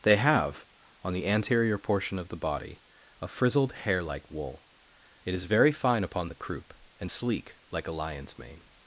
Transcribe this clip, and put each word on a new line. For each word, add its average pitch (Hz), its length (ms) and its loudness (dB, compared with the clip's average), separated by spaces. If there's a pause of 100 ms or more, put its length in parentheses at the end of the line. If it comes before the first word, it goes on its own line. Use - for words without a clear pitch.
They 107 120 8
have, 107 500 2 (380)
on 92 100 -2
the 90 140 -2
anterior 107 500 2
portion 98 400 0
of 87 120 -6
the - 80 -8
body, 76 440 -4 (400)
a 90 60 -6
frizzled 127 460 2
hair 92 280 0
like 78 300 -6
wool; 73 340 -8 (600)
it 90 80 -2
is 90 100 -2
very 110 280 6
fine 120 320 2
upon 87 240 -4
the 82 120 -10
croup, - 320 -8 (300)
and 92 100 -4
sleek - 480 -4 (140)
like 82 160 -4
a 82 40 -4
lion's 78 460 -6
mane. 62 240 -16 (240)